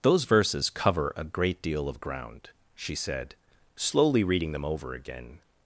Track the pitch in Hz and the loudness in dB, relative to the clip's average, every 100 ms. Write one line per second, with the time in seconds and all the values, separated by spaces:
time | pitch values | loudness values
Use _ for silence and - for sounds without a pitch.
0 | 127 180 120 110 98 76 - - 101 82 | 6 4 4 4 4 -2 -4 0 0 2
1 | 71 - 78 - 90 87 80 76 71 60 | -4 -6 -8 -2 -2 0 -4 -2 -4 -6
2 | 71 67 57 53 - _ _ - - 71 | -10 -10 -12 -16 -20 _ _ -14 -10 -6
3 | - 67 62 - _ _ _ - - 143 | -6 -6 -8 -16 _ _ _ -6 0 4
4 | 151 127 92 92 80 73 71 78 67 64 | 4 4 4 0 0 -4 -4 -4 -6 -12
5 | 67 62 60 - _ _ | -12 -14 -16 -20 _ _